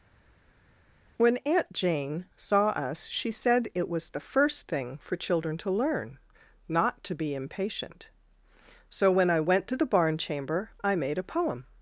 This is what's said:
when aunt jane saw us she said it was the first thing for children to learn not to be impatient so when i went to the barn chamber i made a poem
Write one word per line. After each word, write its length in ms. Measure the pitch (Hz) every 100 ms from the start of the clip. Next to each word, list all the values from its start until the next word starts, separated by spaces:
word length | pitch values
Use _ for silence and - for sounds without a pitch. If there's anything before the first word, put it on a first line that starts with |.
| _ _ _ _ _ _ _ _ _ _ _ -
when 200 | 233 240
aunt 360 | 285 349 -
jane 520 | - 180 151 139 156 185 -
saw 320 | - 202 208
us 380 | - 131 156 -
she 240 | - 226
said 380 | 220 240 247 233
it 160 | 180 170
was 220 | 170 -
the 80 | 143
first 480 | - 262 285 - -
thing 320 | 147 123 139
for 140 | - 170
children 420 | - 170 156 160
to 140 | 202
learn 480 | 196 285 220 113 131 _ _ - _ -
not 360 | 165 220 - -
to 100 | 156
be 180 | 156
impatient 800 | 139 135 - 202 - - - - _ _ _ _ _ - - _
so 220 | - 190
when 220 | 185 180
i 80 | 165
went 260 | 156 185 -
to 100 | 254
the 100 | 294
barn 320 | 196 160 160
chamber 500 | - 147 135 165 214 -
i 100 | 196
made 240 | 190 139 151
a 60 |
poem 420 | 185 330 339 123 - -